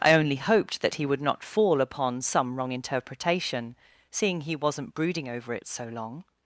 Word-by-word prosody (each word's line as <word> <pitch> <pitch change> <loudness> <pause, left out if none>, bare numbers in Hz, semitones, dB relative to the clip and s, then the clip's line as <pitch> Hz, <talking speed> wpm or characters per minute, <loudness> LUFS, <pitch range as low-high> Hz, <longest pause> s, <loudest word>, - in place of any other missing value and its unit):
I 155 - +9
only 150 -3 +5
hoped 215 +9 +3
that - - +2
he 150 - -2
would 140 0 0
not 140 -2 0
fall 210 -9 +4
upon 130 -1 0
some 125 0 +1
wrong 130 0 -3
interpretation, 130 0 -2 0.3
seeing 190 -6 +1
he 160 +2 -3
wasn't 150 -1 -2
brooding 160 -3 -1
over 120 0 -6
it - - -8
so 120 - -6
long. 115 +7 -9
140 Hz, 185 wpm, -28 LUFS, 125-160 Hz, 0.3 s, I